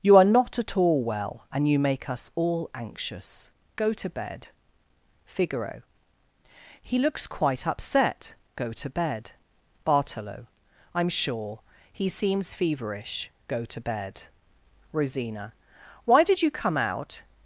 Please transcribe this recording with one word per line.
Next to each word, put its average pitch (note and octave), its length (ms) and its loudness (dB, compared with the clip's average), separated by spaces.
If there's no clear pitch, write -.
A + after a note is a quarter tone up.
You G3 160 10
are F#3+ 80 12
not A3+ 320 2
at - 180 -4
all E3+ 280 2
well, G#2 500 -6
and D3 140 0
you D3 100 4
make C#3 320 0
us - 260 -4
all E3+ 380 -2
anxious. - 760 -8
Go A3 180 0
to G3 160 -6
bed. - 380 -8
Figaro A#2+ 560 -4
He - 160 -4
looks C4+ 300 0
quite C#3 400 -2
upset. - 680 0
Go - 180 -6
to - 160 -4
bed. C3 420 -4
Bartolo A#2+ 600 0
I'm F3 160 0
sure A2 500 0
he F#3+ 180 -2
seems G3 440 0
feverish. A#2+ 800 -4
Go A#2+ 180 -4
to - 140 -8
bed. G#2 440 -6
Rosina A#2 600 -4
Why C4+ 180 8
did F#4+ 180 2
you D#4 100 2
come - 260 -2
out? A2+ 440 -4